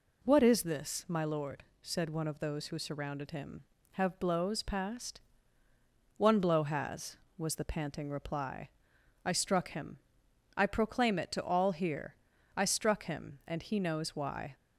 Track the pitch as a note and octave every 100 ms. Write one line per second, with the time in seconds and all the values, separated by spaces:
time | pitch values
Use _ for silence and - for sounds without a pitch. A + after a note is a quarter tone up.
0 | _ _ - D4 A#3+ A3+ E3 C#3+ D3+ -
1 | - E3 D#3 D3+ C#3+ - - _ - -
2 | D#3+ D#3 D#3 D3 D#3 D3 - D#3+ - D3
3 | C#3+ C#3+ D3 D3 C#3+ - - _ _ -
4 | F#3+ - F3+ E3+ F3+ G#3+ - G3 F#3+ A#3+
5 | - - _ _ _ _ _ _ _ _
6 | _ _ G#3 A3 F3+ D#3+ D3 D3+ B2+ -
7 | - - _ - D#3+ - D3+ E3+ D3 -
8 | D3 C#3+ - D3 C3+ - C#3 _ _ _
9 | _ _ - F3+ - F#3 - D#3+ C#3+ -
10 | _ _ _ _ _ - G3 - A3 -
11 | A#3+ F#3 B2+ - - F3+ G3 D#3+ F3+ C#3
12 | - _ _ _ _ - G3 - A3 G3+
13 | - D3+ - C#3+ - E3 - G#3 F3+ D#3
14 | D#3+ - C#3 - C3+ C3 _